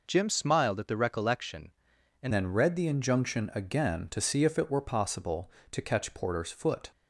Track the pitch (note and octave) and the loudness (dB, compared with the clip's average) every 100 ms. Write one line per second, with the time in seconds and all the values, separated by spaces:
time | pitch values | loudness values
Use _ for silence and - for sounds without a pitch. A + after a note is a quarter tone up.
0 | - F3 G#3 - D3 D#3+ B2+ G2 G#2 G#2+ | 2 2 2 -2 4 4 4 0 -2 2
1 | A#2 - G#2+ B2 - E2 E2 _ _ _ | 2 2 0 0 -4 -12 -14 _ _ _
2 | _ _ B2+ G#2 F#2 G2 D#3+ F3 E3 C#3+ | _ _ -2 0 2 2 2 2 0 0
3 | B2+ B2+ B2 A#2+ G#2+ A2 F#2+ C#3+ C3 E2 | 2 2 2 -2 -2 -4 -2 0 0 -2
4 | F2+ - - C#3 D3+ D#3 D#3 C#3 - A#2 | -4 -4 -2 2 2 2 0 -2 0 -2
5 | G2+ - F2 E2 F#2+ - - - - A2+ | 0 -2 -4 -4 -6 -18 -8 -8 -2 -2
6 | - - F#2+ E2+ E2 - D#3+ - - _ | -2 -6 -2 -2 -4 -2 -2 -2 -8 _